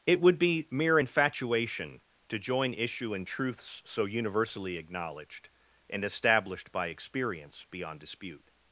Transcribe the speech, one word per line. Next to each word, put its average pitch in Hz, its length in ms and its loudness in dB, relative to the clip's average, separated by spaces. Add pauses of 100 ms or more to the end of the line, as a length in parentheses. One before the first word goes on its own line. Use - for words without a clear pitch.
It 175 160 6
would 175 180 8
be 170 320 2
mere 160 280 4
infatuation 117 1000 0 (280)
to 117 100 -4
join 127 360 0
issue 113 400 -4
in 95 120 -6
truths - 580 -6
so - 200 -2
universally 101 720 -2
acknowledged, 80 760 -10 (400)
and 101 140 -4
established 101 680 2
by 90 180 -2
experience 85 840 -8
beyond 80 300 -10
dispute. 76 500 -14 (220)